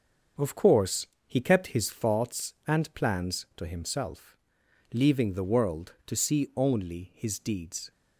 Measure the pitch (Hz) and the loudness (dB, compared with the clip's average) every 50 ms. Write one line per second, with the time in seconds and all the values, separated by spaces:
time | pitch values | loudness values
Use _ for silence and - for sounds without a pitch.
0 | _ _ _ _ _ _ _ - 143 135 - - - 202 151 110 98 92 - - | _ _ _ _ _ _ _ -4 -4 -4 -4 4 6 8 8 8 6 2 -2 -6
1 | - _ _ _ _ _ - 131 - - 185 185 185 - - 120 98 - - - | -8 _ _ _ _ _ -2 0 4 6 4 4 4 0 -2 -2 -2 -2 -6 -2
2 | - 110 107 107 123 - - - - - _ _ _ - 151 160 156 - _ - | 0 2 2 2 0 -2 -6 -10 -10 -10 _ _ _ 0 0 0 0 -2 _ -2
3 | 147 120 98 90 90 92 - - - _ _ - 92 82 87 85 85 - - 143 | -2 0 0 0 -2 -4 -6 -8 -10 _ _ -10 -8 -8 -6 -8 -8 -6 -4 -4
4 | 123 87 73 - - - _ _ _ _ _ _ _ _ _ _ _ _ - 117 | -6 -6 -10 -14 -20 -20 _ _ _ _ _ _ _ _ _ _ _ _ -2 2
5 | 135 147 139 127 120 101 90 98 92 92 110 123 113 92 80 78 90 - - _ | 4 4 4 4 0 -2 -2 -4 -2 0 2 2 2 0 -2 -6 -10 -14 -18 _
6 | _ - 120 - - - 151 147 139 - _ 131 131 139 131 110 92 85 85 87 | _ -8 -4 -4 -2 0 0 -2 -2 -2 _ -2 0 0 0 0 -2 -6 -8 -10
7 | 90 87 _ _ - 110 101 - _ - 107 90 82 80 - - - - _ _ | -12 -14 _ _ -8 -6 -6 -6 _ -6 -6 -6 -6 -10 -12 -14 -14 -14 _ _
8 | _ _ _ | _ _ _